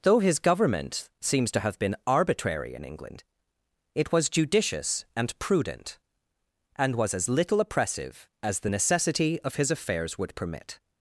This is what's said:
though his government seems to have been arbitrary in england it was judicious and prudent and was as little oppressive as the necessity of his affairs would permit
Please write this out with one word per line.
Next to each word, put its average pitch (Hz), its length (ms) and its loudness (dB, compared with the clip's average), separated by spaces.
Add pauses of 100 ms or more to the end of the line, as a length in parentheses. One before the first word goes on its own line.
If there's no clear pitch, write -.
though 214 160 6
his 190 200 4
government 135 680 0 (120)
seems 127 300 2
to - 80 0
have 101 200 -2
been 98 180 0 (120)
arbitrary 101 680 0
in 69 120 -12
england - 380 -14 (680)
it 156 200 0
was 165 160 4
judicious 160 760 0 (100)
and 117 260 -2
prudent - 580 -2 (800)
and 131 180 0
was 110 180 0
as 92 140 -2
little 175 320 2
oppressive 95 680 -4 (120)
as 104 180 -2
the 101 100 -2
necessity 160 720 0
of - 160 -4
his 143 160 0
affairs 85 480 -4
would 92 160 -4
permit - 440 -8 (220)